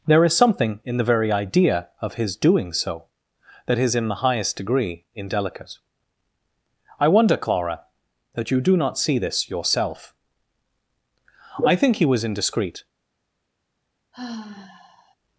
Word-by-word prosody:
There 160 +2 +7
is 170 -1 +3
something 130 - +3
in 120 -1 -5
the 120 - +1
very 110 -2 +1
idea 100 - +1
of - - -7
his 105 -5 -3
doing 110 - +2
so - - -3 0.6
that 125 - +1
is 125 -1 +1
in 120 -2 -1
the 105 0 -5
highest 125 -6 0
degree 100 -5 -3
indelicate. 100 -2 -6 1.2
I 145 - +4
wonder, 215 +6 +5
Clara, 85 -2 -3 0.5
that 115 -1 -6
you 130 -1 +1
do 190 +8 +4
not 140 -7 -1
see - - +1
this - - -2
yourself." - - -2 1.5
"I 185 - +5
think 235 +3 +2
he 175 - +3
was 125 -5 +1
indiscreet." 105 -3 -3
120 Hz, 130 wpm, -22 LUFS, 100-155 Hz, 1.5 s, There